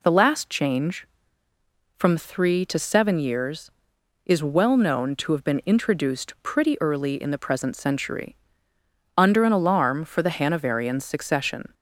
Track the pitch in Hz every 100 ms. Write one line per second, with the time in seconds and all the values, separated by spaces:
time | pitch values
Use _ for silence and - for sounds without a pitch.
0 | 175 175 247 302 - - 143 127 156 -
1 | - _ _ _ _ _ _ _ _ _
2 | 180 165 - - 180 180 185 160 - 208
3 | 214 170 135 120 127 156 - _ _ _
4 | _ _ - 170 147 151 226 262 190 127
5 | 131 139 - 151 151 143 - 226 - 175
6 | 139 131 - - - - 311 294 156 143
7 | 143 139 143 143 - 131 131 - 143 139
8 | - - - _ _ _ _ _ _ _
9 | _ - 190 208 226 202 170 190 127 143
10 | 156 - 170 - 143 170 139 117 120 131
11 | - 147 - 147 - - - _